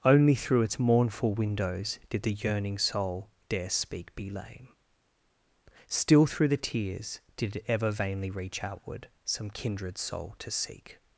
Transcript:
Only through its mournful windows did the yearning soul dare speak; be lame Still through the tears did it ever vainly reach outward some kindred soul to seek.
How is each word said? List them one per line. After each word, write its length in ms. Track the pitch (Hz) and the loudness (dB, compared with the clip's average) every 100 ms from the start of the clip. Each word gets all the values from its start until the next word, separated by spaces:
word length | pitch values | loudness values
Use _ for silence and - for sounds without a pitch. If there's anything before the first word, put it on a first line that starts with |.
Only 300 | 131 143 147 | 8 8 8
through 300 | 139 - 127 | 4 4 2
its 160 | 110 - | 4 2
mournful 560 | 120 120 120 - 113 | 4 6 4 0 -2
windows 640 | 104 107 104 95 90 101 - - | 0 0 0 -2 -2 -6 -10 -6
did 140 | 104 | -2
the 100 | 107 | -2
yearning 460 | 104 107 104 101 98 | -2 -2 -2 -2 0
soul 500 | - 104 95 90 98 _ _ | 0 0 -2 -4 -10 _ _
dare 200 | 98 92 | -4 -2
speak; 460 | - - 90 85 | -4 -4 -8 -10
be 140 | - 98 | -10 -8
lame 400 | 98 110 120 127 _ _ _ _ _ _ _ _ _ - - | -8 -10 -18 -20 _ _ _ _ _ _ _ _ _ -20 -20
Still 400 | _ - - 151 | _ -6 6 6
through 220 | 151 - 151 | 6 2 0
the 100 | 139 | 0
tears 640 | - 120 98 92 110 - _ | -2 -4 -4 -6 -10 -14 _
did 220 | - 107 104 | -6 -6 -4
it 80 | - | -4
ever 240 | 113 113 | 0 0
vainly 400 | 107 98 98 95 | -2 -4 -2 -4
reach 320 | 95 92 - | -6 -8 -8
outward 460 | 98 98 - - - _ | -8 -10 -12 -12 -14 _
some 260 | - - 107 | -8 -6 -8
kindred 460 | - 117 98 92 92 | -6 -4 -4 -6 -8
soul 380 | - 90 82 - | -8 -8 -8 -12
to 120 | - | -8
seek. 480 | - - - - - _ | -6 -6 -10 -20 -20 _